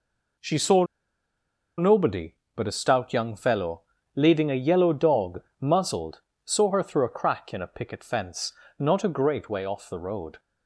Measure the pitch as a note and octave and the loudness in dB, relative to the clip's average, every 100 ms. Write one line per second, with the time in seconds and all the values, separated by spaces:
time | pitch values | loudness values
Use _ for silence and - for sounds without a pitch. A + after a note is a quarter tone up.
0 | _ _ _ _ - D3+ - F#3+ F3 _ | _ _ _ _ -4 -2 4 4 4 _
1 | _ _ _ _ _ _ _ - F3+ G#3+ | _ _ _ _ _ _ _ 0 4 4
2 | D#3 F#2 E2 _ _ - G#2 - - C3 | 4 -2 -10 _ _ -6 -6 -2 2 2
3 | B2 B2+ A#2 G#2 B2+ A2 F2 E2+ _ _ | 2 -4 -4 -4 -2 0 -2 -8 _ _
4 | _ - D3+ D#3 D3+ C3+ C3 F3+ F3 C#3 | _ 2 4 4 0 -2 0 2 2 2
5 | D#3+ C3 F#2 G2+ _ _ C#3 F3+ F#3 F#2 | 2 2 -2 -10 _ _ 0 0 0 -6
6 | D#2+ - _ _ - - G#3 G3 - D3+ | -8 -14 _ _ -6 0 2 0 -2 0
7 | A#2+ - E3 B2+ - G2+ F2 - A#2 A2 | -2 -2 -4 -4 -8 -10 -10 -10 -12 -12
8 | - A#2 F#2 - - _ - _ C#3+ G3 | -6 -6 -6 -10 -10 _ -20 _ 0 0
9 | G3 C#3 C#3 C3 - G2+ G2 G2+ - F2+ | 0 0 0 -2 -6 -6 -6 -8 -10 -10
10 | F2+ G#2 D#2+ - _ _ | -8 -8 -10 -14 _ _